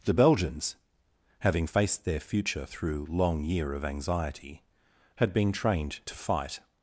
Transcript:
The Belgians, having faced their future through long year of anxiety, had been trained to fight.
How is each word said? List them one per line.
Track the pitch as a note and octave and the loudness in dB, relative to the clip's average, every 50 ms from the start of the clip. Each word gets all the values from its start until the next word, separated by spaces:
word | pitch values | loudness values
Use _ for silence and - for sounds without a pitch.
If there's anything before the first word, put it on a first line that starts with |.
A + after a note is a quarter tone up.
| _ | _
The | A2 F2+ | 2 4
Belgians, | F2 B2+ D#3+ D3+ G2 F#2 D2 C2 D2+ - - - _ _ _ _ _ _ _ _ _ _ _ _ _ | 6 8 6 6 4 2 -2 -2 -6 -8 -8 -8 _ _ _ _ _ _ _ _ _ _ _ _ _
having | - G2+ D#2+ E2 D#2+ | 0 2 2 2 0
faced | - - G#2 G#2 G2 - - _ | 2 2 2 2 2 -2 -4 _
their | - D#2+ D2+ | -4 -4 -4
future | - - - G#2 G2+ - - D2+ C2+ | -4 -2 -2 -2 0 -2 -4 -6 -8
through | - - - - E2 D2+ D2 D2 D#2 | -10 -8 -4 -4 -4 -2 -4 -6 -4
long | E2 F2+ F#2 F2 E2 D#2 D2+ | 0 2 2 2 2 0 0
year | D#2+ F#2 F2 D#2 C#2 C#2+ | 0 0 0 0 -2 -4
of | C#2+ D2 | -4 -4
anxiety, | C#2+ C#2+ C#2+ C#2 F#2 F2 F2 D#2+ D2 C#2+ - - C#2 D2+ - _ _ _ _ _ _ _ _ _ _ _ | -4 -6 -6 -4 -2 -2 -2 -2 -4 -6 -10 -14 -16 -18 -18 _ _ _ _ _ _ _ _ _ _ _
had | - B2 G2+ F2+ | 0 0 2 2
been | A2 G#2 G2+ | 2 2 2
trained | F#2+ - - A2+ G2 E2 D2+ D2 - - _ | 0 2 0 2 2 2 -2 -4 -8 -10 _
to | - - | -14 -14
fight. | - - - F#2+ D2+ C#2 C#2+ - - _ _ _ _ | -10 -4 -2 -2 -2 -2 -6 -12 -14 _ _ _ _